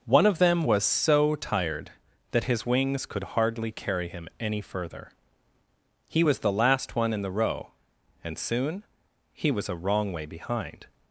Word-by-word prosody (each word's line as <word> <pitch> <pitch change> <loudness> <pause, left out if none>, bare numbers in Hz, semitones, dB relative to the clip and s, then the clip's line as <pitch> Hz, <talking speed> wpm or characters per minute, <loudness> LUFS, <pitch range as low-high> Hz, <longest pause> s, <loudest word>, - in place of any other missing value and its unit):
One - - +7
of 205 -5 +4
them 175 -2 +5
was 105 -8 +3
so 150 -1 +4
tired 85 - -3 0.4
that 120 - +1
his 120 -3 0
wings 135 +2 +1
could 100 - -6
hardly 115 +1 -1
carry 90 -5 -3
him 85 -1 -10
any 105 -2 -2
further; 90 -4 -8 1.0
he 165 - +2
was 150 -4 +3
the 105 - +2
last 125 +6 +2
one 115 -1 +1
in 105 -2 -2
the 95 - -3
row, 110 +4 -2 0.5
and - - -7
soon 145 - -2 0.5
he 155 - 0
was 105 -7 -2
a 90 - -3
wrong 100 +3 0
way 80 -3 -6
behind. 110 +9 -6
115 Hz, 170 wpm, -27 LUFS, 100-135 Hz, 1.0 s, One